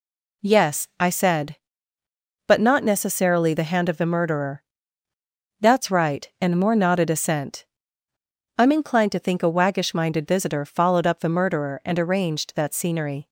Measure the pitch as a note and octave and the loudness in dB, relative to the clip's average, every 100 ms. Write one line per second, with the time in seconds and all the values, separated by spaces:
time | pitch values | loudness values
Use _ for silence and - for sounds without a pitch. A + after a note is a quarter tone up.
0 | _ _ _ _ G3 G#3+ D#3+ D3 - _ | _ _ _ _ 2 4 4 -2 -10 _
1 | F3+ - F#3 D#3+ D3 - _ _ _ _ | -2 2 0 0 -4 -12 _ _ _ _
2 | _ _ _ _ - G#3 A3 C#4 - G3+ | _ _ _ _ 2 4 4 2 0 -2
3 | G3+ - F3+ F3 E3 D#3 D#3 F3+ F3 D#3+ | -2 0 2 2 2 0 -2 0 -2 -2
4 | E3+ E3+ E3+ D3+ C#3 C#3 _ _ _ _ | -2 0 -2 -2 -4 -8 _ _ _ _
5 | _ _ _ _ _ _ G#3+ C4 - F#3 | _ _ _ _ _ _ 2 2 2 0
6 | D#3+ C#3+ - _ F3+ F3 G3+ A3+ F3+ F3 | 0 -2 -10 _ 0 2 2 2 2 2
7 | E3 D#3 - D3+ C3+ - _ _ _ _ | 0 0 -2 -4 -6 -14 _ _ _ _
8 | _ _ _ _ _ - B3 D#4 D4 A#3 | _ _ _ _ _ 2 2 2 0 0
9 | G#3 F3+ - F3+ E3+ E3+ F#3 G3 F3 E3+ | 0 -2 -2 0 0 2 0 0 -4 -2
10 | E3 D#3+ D3+ F#3 F3+ D3+ C#3+ - F3 F3+ | -2 -2 -2 -2 -2 -4 -4 0 2 2
11 | E3+ E3+ E3 E3+ F#3 E3 C#3+ C3+ - F3 | 0 -2 -2 0 0 -2 -4 -8 -4 -2
12 | E3+ F#3+ F3 D3+ - - D3+ - F3 E3 | 0 -2 -2 -4 -6 -4 -4 -4 -4 -4
13 | D3 C#3 - | -4 -8 -10